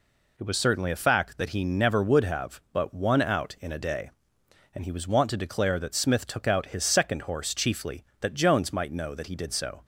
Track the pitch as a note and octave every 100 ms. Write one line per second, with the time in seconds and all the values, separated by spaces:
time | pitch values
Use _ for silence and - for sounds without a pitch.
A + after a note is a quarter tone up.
0 | _ _ _ _ G#2 F#2+ B2+ F#2+ F#2 E2
1 | - G#2+ E2 - F2+ G#2 F2+ F#2 A#2 G#2+
2 | G2 C#3+ G2 D#2 C2 - _ F#2+ - F#2
3 | G2+ C3+ A2 F#2+ - - F2 D#2 E2 C#2+
4 | G1+ _ _ _ _ _ _ - F2+ F2
5 | F2 A2+ C3 G2+ F2+ - F#2+ F2+ E2 -
6 | C3+ B2 - - - G2 - F#2+ - -
7 | - D#2+ - D#2+ - - B2 G#2 E2 D2
8 | _ _ G#2 C#3+ F3 C3+ F2 F#2+ D#2 E2+
9 | D#2 D2 D#2+ F2 D#2+ - - -